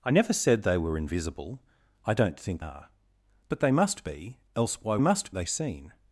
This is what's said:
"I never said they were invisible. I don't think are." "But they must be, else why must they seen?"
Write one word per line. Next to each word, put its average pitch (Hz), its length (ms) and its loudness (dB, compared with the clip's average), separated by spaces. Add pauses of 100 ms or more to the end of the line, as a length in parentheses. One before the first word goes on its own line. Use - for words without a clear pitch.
"I 127 80 0
never 202 220 6
said 113 300 2
they 90 160 4
were 80 180 0
invisible. 80 640 -6 (440)
I 107 100 0
don't 101 240 2
think 87 240 -6
are." 73 320 -14 (580)
"But - 120 -4
they 139 100 4
must 180 320 2
be, 80 380 -12 (160)
else 113 260 -2
why 107 160 0
must 180 360 2
they 90 100 -2
seen?" 82 480 -8 (200)